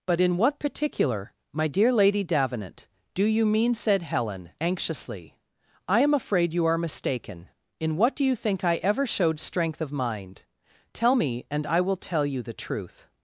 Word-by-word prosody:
"But 175 -1 +2
in 180 -1 +3
what 270 +9 +2
particular, 150 - -2 0.2
my 155 +1 +1
dear 210 - +3
Lady 205 -2 +4
Davenant, 130 - -2 0.3
do 195 - +1
you 220 +1 +3
mean?" 220 +3 +3
said 205 -4 +1
Helen, 105 - -3
anxiously; 160 - -4 0.5
"I 200 +5 +4
am 290 +4 +5
afraid 180 - +1
you 170 -1 +1
are 165 0 +3
mistaken; 125 - -5 0.3
in 160 -1 -1
what 235 +8 +3
do 285 - -1
you 260 -2 +2
think 210 -4 -2
I 170 -1 +3
ever 210 +11 +1
showed 165 - 0
strength 165 -1 -2
of 155 -3 -3
mind? 110 -9 -5 0.5
Tell 240 +4 +3
me, 125 - -1
and 150 +1 -2
I 165 +3 +2
will 190 +1 +1
tell 160 -5 -1
you 135 -3 -3
the 115 0 -8
truth." - - -7
170 Hz, 180 wpm, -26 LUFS, 140-210 Hz, 0.5 s, am